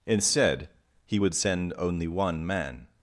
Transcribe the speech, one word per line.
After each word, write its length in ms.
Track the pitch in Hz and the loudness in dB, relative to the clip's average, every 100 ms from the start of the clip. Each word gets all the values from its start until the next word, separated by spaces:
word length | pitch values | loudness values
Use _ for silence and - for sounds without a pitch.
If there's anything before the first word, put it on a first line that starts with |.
Instead, 640 | - 107 - 151 107 65 82 _ _ _ | 2 2 2 4 2 2 -6 _ _ _
he 140 | _ 107 | _ 2
would 180 | 98 | 2
send 380 | 82 104 90 90 - | 2 0 0 -2 -2
only 300 | 90 87 82 | -2 -2 -2
one 400 | 87 95 80 82 | 0 -2 -2 -4
man. 420 | 95 71 62 60 _ | -4 -4 -10 -18 _